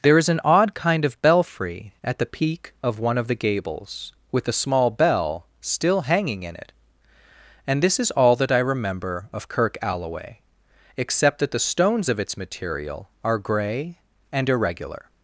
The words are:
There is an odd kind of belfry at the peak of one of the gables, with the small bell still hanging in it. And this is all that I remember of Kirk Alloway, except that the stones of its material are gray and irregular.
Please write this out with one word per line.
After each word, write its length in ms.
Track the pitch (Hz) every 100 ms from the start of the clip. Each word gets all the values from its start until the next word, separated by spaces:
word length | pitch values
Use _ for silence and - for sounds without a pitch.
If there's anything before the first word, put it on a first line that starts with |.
There 140 | 143 160
is 120 | 160
an 120 | 165
odd 300 | 151 175 214
kind 320 | - 170 160
of 160 | 147 -
belfry 720 | 151 175 170 - 92 87 104 _
at 140 | - 127
the 80 |
peak 480 | 117 - 160 165 - _
of 160 | 123 110
one 220 | 117 123
of 80 | 117
the 80 |
gables, 760 | 117 110 101 85 78 101 - - _ _
with 140 | 127
the 80 | -
small 380 | - 135 135 123
bell 560 | 110 170 110 78 82 - _
still 420 | - - 165 196
hanging 400 | 131 180 180 98
in 140 | 87 85
it. 160 | - _ _ _ _ _ _ - - _ -
And 160 | 139
this 180 | 180 -
is 100 | 240
all 220 | - 123 123
that 140 | 131
I 100 | 127
remember 680 | 127 135 101 92 92 87 95
of 180 | 107 -
Kirk 260 | - 113 -
Alloway, 580 | 107 90 82 82 - - _ _ _ _ _ -
except 420 | 123 - 143 -
that 100 | 143
the 80 | 120
stones 500 | - - 185 233 180
of 100 | 107
its 200 | 98 -
material 720 | 92 - 90 76 73 73 - _
are 160 | 113 113
gray 580 | 95 104 104 120 165 170 _ _ _
and 160 | 139 131
irregular. 640 | 127 95 85 71 78 - _